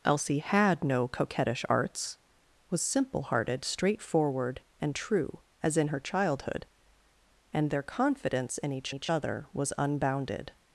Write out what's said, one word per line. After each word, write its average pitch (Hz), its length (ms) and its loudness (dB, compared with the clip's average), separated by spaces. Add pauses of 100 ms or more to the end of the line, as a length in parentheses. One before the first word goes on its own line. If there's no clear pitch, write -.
Elsie 147 360 2
had 202 440 4
no 127 240 2
coquettish - 600 0
arts, - 480 0 (520)
was 170 120 0
simple - 420 0
hearted, 123 400 0
straightforward, 147 1000 0 (180)
and 147 160 -2
true, - 440 -2 (220)
as 160 160 2
in 151 120 2
her 143 100 -2
childhood, - 680 -2 (880)
and 151 160 2
their 143 140 0
confidence 247 760 0
in 143 120 -2
each 131 240 -6
each 139 240 -4
other 135 440 -2
was 143 240 -2
unbounded. 139 760 -2 (220)